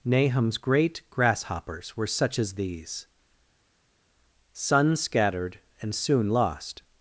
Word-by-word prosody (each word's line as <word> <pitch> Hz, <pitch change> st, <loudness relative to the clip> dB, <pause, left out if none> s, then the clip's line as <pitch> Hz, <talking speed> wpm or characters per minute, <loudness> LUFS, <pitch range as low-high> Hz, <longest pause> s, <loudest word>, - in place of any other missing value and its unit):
Nahum's 125 Hz, -3 st, +2 dB
great 135 Hz, +8 st, +1 dB
grasshoppers 95 Hz, -8 st, -1 dB
were 110 Hz, -1 st, -2 dB
such 130 Hz, 0 st, 0 dB
as 100 Hz, -4 st, -2 dB
these, 90 Hz, -5 st, -7 dB, 1.5 s
Sun 145 Hz, +3 st, +3 dB
scattered 100 Hz, -11 st, 0 dB, 0.2 s
and 105 Hz, -1 st, -4 dB
soon 110 Hz, -1 st, +2 dB
lost. 110 Hz, -10 st, -1 dB
115 Hz, 105 wpm, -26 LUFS, 95-130 Hz, 1.5 s, Sun